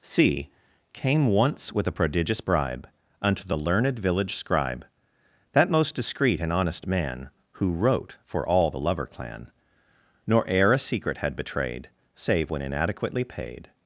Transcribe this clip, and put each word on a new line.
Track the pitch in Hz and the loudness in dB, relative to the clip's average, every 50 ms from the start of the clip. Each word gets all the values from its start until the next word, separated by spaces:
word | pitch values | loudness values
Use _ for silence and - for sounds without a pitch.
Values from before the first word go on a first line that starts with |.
C, | - - - - 156 101 69 69 73 - _ _ _ _ _ _ _ _ - | -2 0 2 4 4 4 2 0 -6 -10 _ _ _ _ _ _ _ _ -14
Came | - - 131 143 156 147 | -4 0 0 2 4 4
once | 120 98 101 117 147 - - - - | 4 4 4 4 2 0 -4 -8 -4
with | - 104 90 | -2 -2 -2
a | - | -2
prodigious | 85 - 87 78 71 85 82 80 - - | 0 0 0 2 2 0 0 0 -2 -2
bribe | - - 92 78 69 64 62 65 - - _ _ _ _ _ _ | 0 0 0 2 0 -2 -6 -8 -12 -18 _ _ _ _ _ _
Unto | - 104 98 - 104 | 0 0 0 0 -2
the | 92 82 | -4 -4
learned | 76 73 82 90 104 123 139 131 117 | -2 0 0 2 2 2 0 -2 -2
village | 95 92 87 95 101 92 - | -2 0 0 0 0 -2 -4
scribe, | - - - 90 78 69 64 60 - - _ _ _ _ _ _ _ _ _ _ _ _ _ | -8 -4 0 0 0 0 -2 -6 -8 -12 _ _ _ _ _ _ _ _ _ _ _ _ _
That | - 143 170 180 | 2 2 2 4
most | 165 156 156 151 - | 2 2 2 0 -2
discreet | 139 120 - - - 143 127 92 78 | -4 -4 -4 -2 0 2 2 2 2
and | 82 82 | 0 0
honest | 85 92 92 85 80 - - | 0 2 2 0 -2 -4 -2
man | 95 92 92 78 67 62 64 67 71 _ _ _ _ _ | 0 0 0 0 -2 -4 -8 -12 -16 _ _ _ _ _
Who | - 104 90 | -2 -2 0
wrote | 85 82 101 127 127 80 - - - _ _ | 0 2 2 2 2 0 -4 -8 -18 _ _
for | - - 85 64 | -6 -4 -4 0
all | - 90 92 85 78 | 2 4 4 4 2
the | 71 67 | 0 -2
lover | 71 85 90 80 65 | -2 -2 -2 -2 -6
clan, | - - - 62 58 55 55 60 - _ _ _ _ _ _ _ _ _ _ _ _ _ _ _ | -8 -10 -14 -12 -12 -12 -14 -16 -18 _ _ _ _ _ _ _ _ _ _ _ _ _ _ _
Nor | - 110 113 - | 2 2 2 2
e'er | - 98 92 98 101 123 | 2 2 4 6 4 4
a | 139 | 4
secret | - - - 98 - 85 67 - | 2 0 -2 -2 -2 -4 -4 -2
had | - 71 67 | -4 -4 -2
betrayed | - 67 - - - 67 62 60 64 - - _ _ _ _ _ | -4 -8 -6 -4 -4 -4 -4 -4 -8 -12 -16 _ _ _ _ _
Save | - - - 104 85 78 71 | -6 -2 0 0 0 0 -2
when | 78 71 | -4 -4
inadequately | 69 67 69 71 80 90 98 - - - - 123 123 | -4 -4 -2 -2 -2 -2 -2 -4 -6 -4 -2 -4 -6
paid. | - - - 62 60 60 - - - _ _ _ | -4 -8 -10 -10 -10 -12 -16 -18 -20 _ _ _